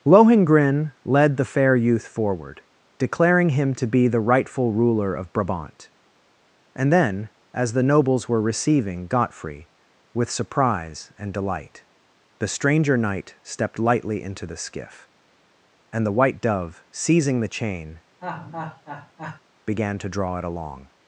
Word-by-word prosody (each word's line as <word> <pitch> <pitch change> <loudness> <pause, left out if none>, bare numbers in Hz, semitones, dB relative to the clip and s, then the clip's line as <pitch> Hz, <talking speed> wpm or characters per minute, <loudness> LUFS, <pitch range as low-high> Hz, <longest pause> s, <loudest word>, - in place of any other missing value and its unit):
Lohengrin 155 - +7
led 140 +2 +4
the 140 - +1
fair 135 -2 +3
youth 120 -2 +1
forward, 95 -11 -5 0.3
declaring 170 +6 +3
him 135 -2 0
to 125 - -3
be 125 +1 +3
the 120 -1 +1
rightful 125 +1 +1
ruler 110 -3 +1
of 90 -1 -9
Brabant; - - -6 0.8
and 135 +3 0
then, 110 - +2 0.2
as 125 -2 -2
the 130 0 +1
nobles 130 -3 +3
were 115 -2 +1
receiving 110 -5 -1
Gottfried 80 -2 -4 0.4
with 120 0 -3
surprise 100 - -3
and 105 -1 -8
delight, 95 -6 -7 0.5
the - - -3
stranger 145 -1 +2
Knight 100 -6 -4
stepped - - -6
lightly 110 -2 0
into 95 +1 -10
the - - -12
skiff, - - -12 0.9
and 110 0 -2
the 105 - -1
white 130 +5 +2
Dove, 95 -6 -3
seizing 145 -7 +1
the 110 - -3
chain, 85 -8 -8 1.7
began 105 -2 -3
to 100 - -8
draw 90 -1 -5
it 90 - -8
along. 75 -6 -10
115 Hz, 135 wpm, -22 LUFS, 100-135 Hz, 1.7 s, Lohengrin